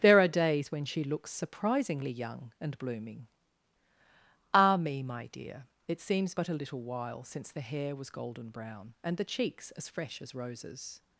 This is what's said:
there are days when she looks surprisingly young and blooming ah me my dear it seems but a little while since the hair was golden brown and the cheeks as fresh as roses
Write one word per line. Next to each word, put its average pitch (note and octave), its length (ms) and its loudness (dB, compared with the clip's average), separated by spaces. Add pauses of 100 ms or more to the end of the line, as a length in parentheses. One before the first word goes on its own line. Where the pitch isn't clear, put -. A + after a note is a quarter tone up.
there G#3 180 12
are F#3 80 8
days D#3+ 440 2
when D3 140 -2
she D#3 180 -2
looks C#3+ 260 -4
surprisingly F3+ 800 -2
young A#2+ 500 -8
and D3 200 -4
blooming A2+ 480 -8 (1200)
ah G3 240 8
me D3 280 -2
my A#2+ 240 -6
dear C3 380 -12 (240)
it E3+ 100 -2
seems F#3+ 340 0
but E3+ 160 -2
a F3 60 -2
little C#3+ 280 -6
while A#2+ 420 -6
since - 260 -10
the D3+ 120 -10
hair C#3+ 340 -4
was C3+ 160 -12
golden A#2+ 380 -8
brown A2 440 -12 (100)
and E3+ 140 -2
the G#3 60 -4
cheeks - 500 -4
as - 160 -12
fresh - 320 -10
as C3+ 140 -14
roses B2 680 -10 (200)